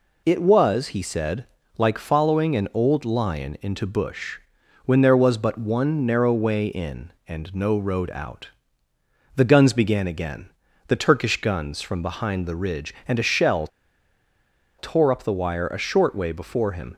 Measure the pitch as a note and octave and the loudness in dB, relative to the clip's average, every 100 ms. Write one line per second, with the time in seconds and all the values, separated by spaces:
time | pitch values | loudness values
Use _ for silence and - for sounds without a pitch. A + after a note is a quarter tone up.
0 | _ _ D#3+ F3 F3+ G#3 C3 G#2+ C#3+ G2+ | _ _ 0 2 6 6 6 2 -2 -6
1 | F2 - D#2 A2 - _ _ - A2 - | -4 -4 -4 -4 -8 _ _ 0 0 0
2 | - D3+ D#3 D#3 D#3+ B2 G2 A2 B2 D3+ | 0 2 2 0 0 -2 -2 0 0 0
3 | A#2+ A#2 G#2 D#2 C#2 D2 G2 G2 G2 G#2+ | 0 -2 -2 -4 -8 -8 -6 -6 -4 -2
4 | D2 - - - _ _ _ _ - C3 | -4 -6 -12 -12 _ _ _ _ 2 4
5 | C3+ C3 B2+ A2+ A2 - G#2+ A#2 C#3+ D#3 | 6 6 4 2 -2 -4 -4 -2 0 0
6 | A#2+ A#2 B2 A#2 A2 G#2+ G#2 - D#2+ B1 | 0 2 2 2 0 0 -2 -4 -6 -8
7 | D#2 _ - D#2+ D#2 F#2+ G2+ G#2+ G2 F#2 | -14 _ -12 -10 -8 -4 -2 -2 -2 -4
8 | F2+ - C2+ - - _ _ _ _ _ | -4 -8 -12 -14 -20 _ _ _ _ _
9 | _ _ _ - A#2+ C#3+ C3+ A#2+ G#2+ G#2 | _ _ _ 0 6 8 8 4 0 0
10 | F#2 D#2+ D#2+ C2+ F#2 _ _ _ - B2 | -2 -4 -8 -8 -16 _ _ _ -4 0
11 | - D3+ A2+ - A2+ F#2 D2 D2+ - F2+ | 4 2 2 -2 -2 -2 -4 -8 -8 -6
12 | F2 - A2 F#2+ E2+ E2+ F#2+ D2+ D2 - | -6 -6 -4 -4 -4 -4 -4 -4 -8 -14
13 | - A#2 A2+ - D#3 F2+ D#2 _ _ _ | -4 -2 0 0 2 0 -4 _ _ _
14 | _ _ _ _ _ _ _ _ - E3 | _ _ _ _ _ _ _ _ -4 2
15 | D3 B2+ - F#2+ F2+ E2+ F2 F#2+ - F#3+ | 2 2 -2 -2 -2 -2 -4 -4 -2 2
16 | F3 G2+ E2+ D#2+ - B2 G#2+ F2 B1 | 2 0 -6 -6 -6 -2 -2 -4 -12